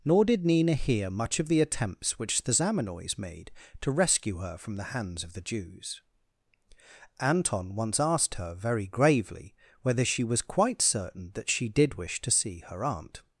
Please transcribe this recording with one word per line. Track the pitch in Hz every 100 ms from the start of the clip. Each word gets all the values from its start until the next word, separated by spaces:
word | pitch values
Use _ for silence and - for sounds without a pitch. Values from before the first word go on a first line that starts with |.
Nor | 143 180
did | 220 226
Nina | 170 165 165
hear | 147 - 113 95
much | 95 117 -
of | 156
the | 160
attempts | 151 - 110 85 - -
which | 110 -
the | -
Zamenoys | 123 185 208 104 85 - -
made | 92 82 87 - - -
to | -
rescue | 139 175 - 110 87
her | 92 82
from | -
the | 101 92
hands | 131 98 85
of | 85
the | 90
Jews. | 87 117 87 92 - - _ _ _ _ _ _ _ - - - - -
Anton | 131 175 170 101 92
once | 101 113 104
asked | 151 165 -
her | - 87
very | 87 113 117 98
gravely | 117 147 135 98 - - _ - _
whether | 127 120
she | 123 -
was | 113 120
quite | - - 233 240
certain | - 113 90 - 90
that | 113 -
she | - 120
did | 123 147
wish | - 90 -
to | -
see | - 113 87 -
her | 92
aunt. | 139 95 76 - _ _